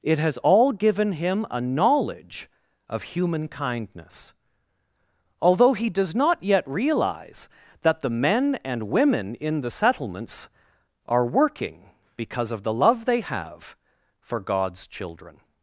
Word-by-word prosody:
It 160 0 +2
has 155 -4 0
all 235 - +6
given 210 -2 +1
him 185 +6 -2
a 125 - -3
knowledge 165 - 0 0.4
of - - -6
human 170 -3 -3
kindness, 120 - -8 1.1
although 215 +9 +6
he 230 0 -2
does 195 -3 -2
not 315 +7 +2
yet 195 -5 +2
realize 235 - -2 0.3
that 160 -1 +2
the 135 - -2
men 215 - +1
and 120 -5 -5
women 120 - +2
in 155 +2 -3
the 120 -2 -5
settlements - - -2 0.6
are 120 +1 +2
working 290 - -1 0.3
because 120 0 -5
of 110 -4 -6
the 110 - -2
love 225 - +3
they 240 -1 +2
have - - -9 0.5
for 120 - -6
God's 95 -2 -3
children. 85 -5 -13
160 Hz, 135 wpm, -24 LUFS, -, 1.1 s, all